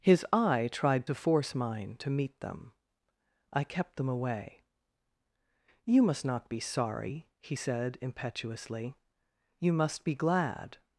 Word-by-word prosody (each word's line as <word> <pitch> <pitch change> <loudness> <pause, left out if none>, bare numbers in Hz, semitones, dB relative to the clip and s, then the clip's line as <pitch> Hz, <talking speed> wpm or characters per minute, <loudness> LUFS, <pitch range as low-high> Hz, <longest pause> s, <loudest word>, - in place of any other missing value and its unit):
His 185 -4 +8
eye 205 - +5
tried 135 -4 +2
to 145 - -1
force 155 0 +2
mine 115 -3 -4
to 140 - -4
meet 140 -1 -2
them. - - -10 0.8
I 140 - +1
kept 180 +4 -5
them 135 -3 -1
away. 125 -4 -3 1.2
"You 255 +2 +8
must 155 - +2
not 120 -3 -3
be 115 - -4
sorry," 130 +5 -3
he 150 - -6
said, 125 -2 -2
impetuously; 120 -1 -7 0.6
"you 175 0 +4
must 155 -1 +1
be 160 - 0
glad." 165 +2 0
135 Hz, 135 wpm, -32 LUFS, 120-160 Hz, 1.2 s, His